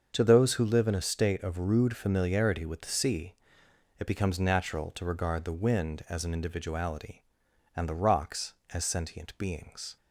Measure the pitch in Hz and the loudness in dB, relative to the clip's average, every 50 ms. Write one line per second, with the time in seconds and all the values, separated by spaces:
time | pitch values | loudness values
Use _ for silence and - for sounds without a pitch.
0 | _ _ - - 117 107 117 123 131 123 - - 120 107 113 117 107 110 104 92 | _ _ -2 0 8 8 10 8 8 6 2 0 2 4 4 4 4 4 0 0
1 | - - - - 113 104 95 - - 95 85 90 90 95 110 117 123 120 117 - | -2 -4 0 2 2 2 2 0 -4 -6 -4 -2 0 2 4 4 4 2 0 -2
2 | - 101 95 95 90 90 92 101 110 110 90 78 82 80 80 - - - - - | 0 0 2 2 2 2 2 2 2 2 0 -2 -4 -8 -8 -10 -8 -6 -4 -2
3 | - 135 107 80 78 92 _ _ _ _ _ _ _ _ _ _ _ _ _ _ | 0 0 -2 -2 -6 -10 _ _ _ _ _ _ _ _ _ _ _ _ _ _
4 | 104 - 101 - 104 95 90 90 95 92 92 92 - - - 80 76 85 - - | -4 -4 0 0 2 0 2 2 2 2 2 2 0 -2 -6 -4 -6 -6 -8 -6
5 | 90 87 87 85 90 85 82 82 80 87 82 85 101 117 120 98 80 80 78 76 | -6 -6 -4 -2 -2 -2 -2 -2 -4 -6 -6 -2 0 0 2 0 0 -2 -6 -8
6 | - - 90 80 80 85 82 82 80 85 85 87 80 85 80 80 87 85 78 76 | -10 -8 -8 -6 -4 -4 -4 -4 -4 -4 -6 -6 -6 -6 -4 -4 -4 -4 -6 -8
7 | - - - _ _ _ _ _ _ _ _ _ _ _ _ 87 87 80 80 82 | -12 -14 -16 _ _ _ _ _ _ _ _ _ _ _ _ -4 -4 -4 -2 2
8 | 95 110 101 76 71 - - - - - _ _ _ - - 87 - - - 90 | 4 4 4 2 0 -6 -10 -10 -10 -10 _ _ _ -10 -8 -6 -4 -2 -4 -4
9 | 82 - - 82 78 - - _ 104 95 82 73 - - - - - - - _ | -6 -6 -10 -14 -16 -16 -10 _ -6 -6 -6 -8 -10 -16 -16 -14 -14 -14 -16 _
10 | _ _ | _ _